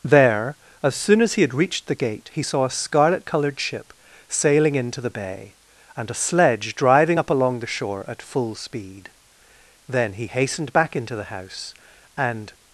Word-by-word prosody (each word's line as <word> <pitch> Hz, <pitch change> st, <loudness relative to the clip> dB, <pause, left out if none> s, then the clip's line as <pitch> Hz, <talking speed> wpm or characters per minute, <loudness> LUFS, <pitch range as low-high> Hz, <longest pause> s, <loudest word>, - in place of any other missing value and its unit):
There, 130 Hz, -1 st, +5 dB, 0.3 s
as 140 Hz, -3 st, +1 dB
soon 205 Hz, +11 st, +4 dB
as 230 Hz, -4 st, +3 dB
he -, -, +2 dB
had -, -, +3 dB
reached 170 Hz, +8 st, -1 dB
the 145 Hz, -, -2 dB
gate, 110 Hz, -5 st, -5 dB
he 150 Hz, -1 st, -4 dB
saw 135 Hz, -2 st, 0 dB
a -, -, -3 dB
scarlet 155 Hz, +6 st, +2 dB
coloured 145 Hz, -3 st, -2 dB
ship -, -, -5 dB, 0.4 s
sailing 150 Hz, 0 st, +3 dB
into 125 Hz, +1 st, -4 dB
the 120 Hz, -, -4 dB
bay, 95 Hz, -2 st, -11 dB, 0.4 s
and 115 Hz, 0 st, -8 dB
a -, -, -6 dB
sledge 110 Hz, -, +2 dB
driving 150 Hz, +6 st, +5 dB
up 160 Hz, -, -1 dB
along 125 Hz, -2 st, +1 dB
the 120 Hz, -, -8 dB
shore 100 Hz, -3 st, -5 dB
at 120 Hz, -, -11 dB
full 120 Hz, -6 st, -4 dB
speed. 100 Hz, -3 st, -12 dB, 0.8 s
Then 120 Hz, -6 st, -1 dB
he 115 Hz, +1 st, -8 dB
hastened 130 Hz, +3 st, -2 dB
back 160 Hz, -2 st, +2 dB
into 120 Hz, -3 st, -6 dB
the 105 Hz, -2 st, -7 dB
house, 95 Hz, -3 st, -11 dB, 0.4 s
and 110 Hz, -4 st, -4 dB
125 Hz, 180 wpm, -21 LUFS, 110-150 Hz, 0.8 s, There